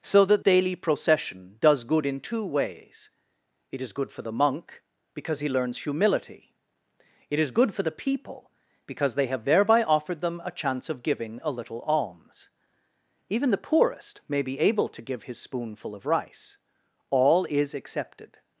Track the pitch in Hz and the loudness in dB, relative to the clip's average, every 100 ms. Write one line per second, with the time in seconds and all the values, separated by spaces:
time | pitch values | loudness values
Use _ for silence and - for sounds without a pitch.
0 | - 196 190 208 202 185 185 180 - 147 | 6 4 6 4 6 4 2 -2 -2 0
1 | - 156 - 92 92 107 156 143 120 156 | 2 2 2 -10 -18 2 4 4 2 0
2 | 143 135 - 226 196 143 113 85 - - | 0 -4 -6 -4 -2 -2 -2 -6 -18 -18
3 | - _ _ _ _ _ _ 131 123 - | -18 _ _ _ _ _ _ -8 -6 -4
4 | 131 - 113 113 143 143 - - _ _ | -6 -6 -8 0 0 0 -10 -20 _ _
5 | _ - 156 143 143 131 123 123 151 147 | _ -12 -6 -4 0 0 -2 -4 -4 0
6 | 208 147 - 95 _ _ _ _ _ _ | 2 2 -4 -20 _ _ _ _ _ _
7 | _ _ _ 147 147 123 247 185 160 - | _ _ _ -2 0 2 0 0 -4 -2
8 | 269 277 - - _ _ _ _ - 131 | -4 -4 -6 -16 _ _ _ _ -16 -2
9 | 139 117 127 127 117 165 202 226 214 151 | -2 0 -2 -2 2 2 4 2 4 0
10 | - 160 170 170 175 - 143 131 - 139 | 0 -4 -4 -4 -8 -4 -4 -4 -4 -4
11 | 156 127 110 113 160 120 113 117 147 151 | -2 -2 -4 -6 -6 -6 -8 -8 -2 0
12 | 104 87 _ - - _ _ _ _ _ | -2 -10 _ -16 -16 _ _ _ _ _
13 | _ _ _ 226 262 214 - 311 165 87 | _ _ _ -2 0 0 2 4 4 2
14 | - - - 143 131 135 175 208 135 - | -12 -12 -4 -2 -2 2 2 2 -2 -6
15 | 113 123 - 120 - 127 117 107 113 104 | -8 -8 -6 -8 -6 -6 -6 -8 -10 -8
16 | 139 160 92 - - - _ _ _ _ | -2 -2 -2 -12 -12 -14 _ _ _ _
17 | _ 135 135 175 185 147 143 143 - 156 | _ 4 6 4 2 0 0 -4 -4 -6
18 | 131 - - _ _ _ | -6 -12 -20 _ _ _